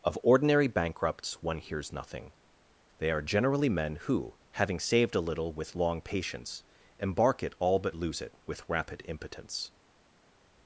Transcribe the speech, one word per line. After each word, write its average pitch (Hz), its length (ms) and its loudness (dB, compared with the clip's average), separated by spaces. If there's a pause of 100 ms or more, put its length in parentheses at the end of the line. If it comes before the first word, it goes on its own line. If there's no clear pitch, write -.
Of - 200 2
ordinary 143 440 8
bankrupts - 760 -2
one 80 160 -2
hears 76 340 -6
nothing. 69 380 -10 (680)
They 80 140 0
are 78 100 0
generally 127 480 2
men 78 340 0
who, 76 320 -2 (180)
having 95 260 -2
saved 117 360 2
a 98 60 2
little 82 320 -4
with 78 220 -8
long 85 260 0
patience, - 640 -6 (360)
embark 110 440 2
it 78 160 -4
all 92 180 4
but 92 180 -2
lose 82 280 -4
it 62 120 -10 (120)
with - 220 -8
rapid 82 380 -4
impotence. - 680 -10 (920)